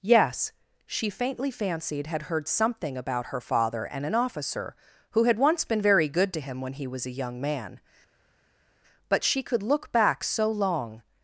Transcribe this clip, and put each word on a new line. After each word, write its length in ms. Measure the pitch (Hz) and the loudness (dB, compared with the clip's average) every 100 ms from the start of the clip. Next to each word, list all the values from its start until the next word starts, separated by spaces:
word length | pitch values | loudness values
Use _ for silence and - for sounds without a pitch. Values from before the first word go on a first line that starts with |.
Yes; 500 | 190 233 135 - - _ _ _ | 6 6 6 0 -8 _ _ _
she 240 | _ - 214 | _ -4 -4
faintly 420 | - 247 - 269 | -2 -4 -2 -4
fancied 560 | - 196 165 - 143 147 | -2 -2 -2 -4 -4 -4
had 160 | 160 | -6
heard 240 | 147 160 147 | -2 -4 -2
something 500 | - 226 233 156 127 | 0 0 0 -6 -4
about 300 | 127 123 123 | -2 -4 -2
her 120 | 127 | -8
father 460 | - 123 113 113 | 0 2 2 -2
and 200 | 104 - | -4 -4
an 100 | 143 | -2
officer 600 | 220 247 151 143 - 98 - _ _ _ | -2 -2 -4 -6 -6 -8 -12 _ _ _
who 140 | 220 | 2
had 120 | 233 208 | 2 4
once 260 | 277 339 | 4 2
been 180 | - 220 | 0 2
very 280 | 208 196 151 | 6 6 4
good 240 | 147 190 | 2 2
to 80 | 170 | 0
him 220 | 135 127 | -6 -6
when 100 | 131 | -6
he 140 | 135 131 | -6 -6
was 180 | 127 131 | -6 -6
a 40 | |
young 300 | 127 123 123 | -4 -6 -2
man. 400 | 143 143 107 101 _ _ _ _ _ _ _ _ _ _ _ _ _ | -2 -2 -6 -14 _ _ _ _ _ _ _ _ _ _ _ _ _
But 140 | 196 | 0
she 200 | - 269 | 2 -2
could 180 | 262 226 | 0 -2
look 300 | 208 294 - | 2 0 2
back 320 | 233 196 135 | 2 2 2
so 260 | - - 214 | -4 0 0
long. 520 | 214 196 160 117 110 _ _ | 0 0 0 -4 -10 _ _